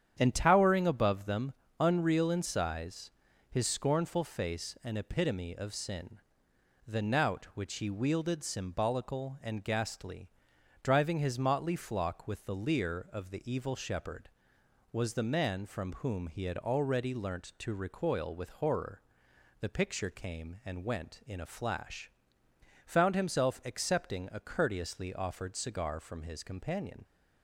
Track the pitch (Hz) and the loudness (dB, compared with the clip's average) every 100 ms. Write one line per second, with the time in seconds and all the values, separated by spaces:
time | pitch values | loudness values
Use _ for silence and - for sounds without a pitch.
0 | _ - 127 - 165 196 190 190 180 127 | _ 4 4 6 8 10 8 6 4 4
1 | 107 98 101 104 135 - _ _ 165 175 | 4 4 0 -2 -2 -8 _ _ 4 6
2 | 165 160 165 175 - 104 82 80 85 - | 4 4 4 2 0 0 0 0 -6 -10
3 | - _ _ _ _ 127 113 - 139 151 | -18 _ _ _ _ 0 0 0 2 2
4 | 170 175 156 - 87 85 - - 117 110 | 2 -2 -2 -2 -2 -2 -6 -10 -6 -4
5 | - - 170 95 87 82 104 - - 92 | -2 0 0 0 -4 -6 -8 -6 -6 -6
6 | 87 104 _ _ _ _ _ _ - 110 | -8 -16 _ _ _ _ _ _ -4 -2
7 | 104 135 139 92 - - 98 - 107 98 | 2 2 2 0 -8 -8 -8 -4 -4 0
8 | 135 160 160 165 - - 92 87 110 127 | 0 0 0 -4 -4 -6 -4 0 0 0
9 | - 135 135 135 117 110 98 110 110 - | -4 -6 -6 -8 -6 -4 0 0 0 -6
10 | 92 90 92 _ _ _ _ _ - 139 | -10 -12 -14 _ _ _ _ _ 4 6
11 | 151 165 143 120 131 139 160 175 - 104 | 6 2 2 2 2 2 0 -4 -2 0
12 | 85 - - 101 - 98 117 156 87 87 | 0 -2 -6 -6 -4 -4 0 2 2 -2
13 | - 107 92 98 - 127 131 131 - 92 | -6 -8 -8 -10 -4 -4 -2 -4 -2 -4
14 | 92 87 - _ _ _ _ _ _ 113 | -4 -12 -16 _ _ _ _ _ _ -2
15 | 117 123 113 160 135 95 101 - 92 - | 0 0 0 2 0 -2 -4 -4 -4 -2
16 | 139 98 87 98 92 - - 135 139 127 | -2 -2 -4 -2 -2 -2 0 0 2 0
17 | 127 127 98 90 - _ - 98 95 - | 0 -2 -2 -4 -8 _ -6 -4 -4 -2
18 | 170 107 80 85 90 - 151 110 - - | 0 0 0 -4 -8 -2 0 2 -2 -10
19 | _ _ _ _ - _ 104 - 196 - | _ _ _ _ -20 _ -6 -2 -2 -2
20 | 95 - 95 82 80 90 98 90 95 110 | -6 -6 -8 -8 -8 -10 -8 -6 -4 -4
21 | 80 - - 95 82 - 117 92 - - | -6 -16 -10 -8 -8 -6 -4 -4 -6 -14
22 | - _ _ _ _ _ - - - 165 | -16 _ _ _ _ _ -20 -20 2 4
23 | 185 190 185 - 131 - 127 - - 180 | 6 4 2 4 2 2 -10 -4 0 0
24 | - 92 98 104 - - 147 92 85 - | 0 -6 -4 -8 -6 0 2 2 -4 -4
25 | 92 - 92 - 92 - 131 104 80 78 | -6 -2 -4 -4 -6 -6 -6 -2 -2 -4
26 | - 85 80 78 - 95 - 185 143 - | -8 -8 -8 -8 -8 -8 -4 -4 -6 -12
27 | - _ _ _ | -20 _ _ _